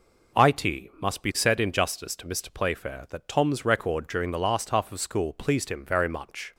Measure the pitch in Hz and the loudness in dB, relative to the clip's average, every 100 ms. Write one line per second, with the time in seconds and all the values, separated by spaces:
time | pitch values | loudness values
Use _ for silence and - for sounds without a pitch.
0 | _ _ _ - 139 - 101 69 65 - | _ _ _ 6 6 6 -2 -4 -10 -4
1 | 98 - 107 - 117 113 104 90 90 - | -4 -2 -4 0 2 2 2 2 0 -2
2 | - - 85 90 - - 92 80 73 65 | -10 -10 -6 -6 -8 -2 -2 -2 -6 -10
3 | 65 82 - - 147 131 113 113 92 78 | -10 -12 -2 2 2 2 2 2 2 -2
4 | 78 90 87 85 95 113 - 113 - 95 | -2 -2 0 0 0 0 0 0 0 -8
5 | - 107 80 - - 143 - 80 69 90 | -2 0 -2 -2 0 0 -2 -8 0 2
6 | 87 80 - - - | 2 -2 -8 -14 -14